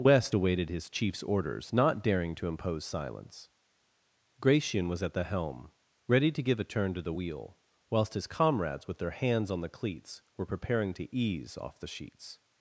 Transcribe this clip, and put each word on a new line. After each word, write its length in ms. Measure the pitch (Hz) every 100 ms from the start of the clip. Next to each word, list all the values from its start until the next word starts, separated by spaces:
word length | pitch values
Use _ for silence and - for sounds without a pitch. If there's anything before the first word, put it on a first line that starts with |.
West 340 | 127 139 -
awaited 360 | 104 92 90 82
his 200 | 85 -
chief's 320 | - 104 -
orders, 500 | - 101 76 55 -
not 280 | 113 147 107
daring 320 | 107 95 85 82
to 120 | 87
impose 380 | 82 92 80 -
silence. 640 | 82 69 52 50 - - _ _ _ _ _ _ _ _ _
Gratian 480 | 131 151 - 104 87
was 160 | 87
at 100 | 87
the 120 | 95 85
helm, 460 | 95 78 64 - _ _ _ -
ready 240 | 123 151
to 100 | 151
give 180 | 127 113
a 40 |
turn 300 | 101 110 98
to 80 | 90
the 120 | 82
wheel, 460 | 82 87 73 50 _ _ _ _
whilst 240 | 110 107
his 140 | 104 -
comrades 600 | - 160 127 80 69 -
with 120 | 85
their 120 | 87
hands 380 | 85 131 113 101
on 120 | 90
the 80 | 85
cleats 520 | - 113 82 - - _
were 100 | -
preparing 480 | 92 98 - 117 101
to 200 | 87 87
ease 420 | 127 113 82 58 -
off 220 | - -
the 80 | 82
sheets. 520 | - - _ - - _ _